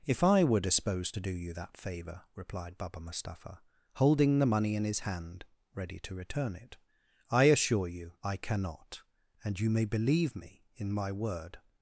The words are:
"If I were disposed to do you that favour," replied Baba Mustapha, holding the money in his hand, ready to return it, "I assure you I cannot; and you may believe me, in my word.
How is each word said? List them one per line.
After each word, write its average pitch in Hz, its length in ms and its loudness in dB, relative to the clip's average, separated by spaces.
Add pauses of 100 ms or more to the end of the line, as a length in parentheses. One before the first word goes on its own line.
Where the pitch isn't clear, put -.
"If 135 200 0
I 196 200 8
were 117 160 6
disposed 92 560 -2
to 98 60 -4
do 95 120 -4
you 87 220 -6
that 87 220 -12
favour," 85 500 -10 (100)
replied 87 420 -10
Baba 87 220 -8
Mustapha, - 640 -12 (340)
holding 143 420 6
the 139 80 6
money 107 300 2
in 104 80 0
his 107 160 -2
hand, 87 460 -8 (280)
ready 90 260 -8
to - 140 -12
return 92 420 -6
it, - 220 -18 (540)
"I 127 140 6
assure 110 420 4
you 87 340 -10
I 98 160 -2
cannot; - 640 -4 (420)
and 101 160 -4
you 110 120 2
may 113 140 2
believe 127 500 0
me, - 300 -16 (100)
in 101 160 -4
my 101 200 -2
word. 98 460 -6 (240)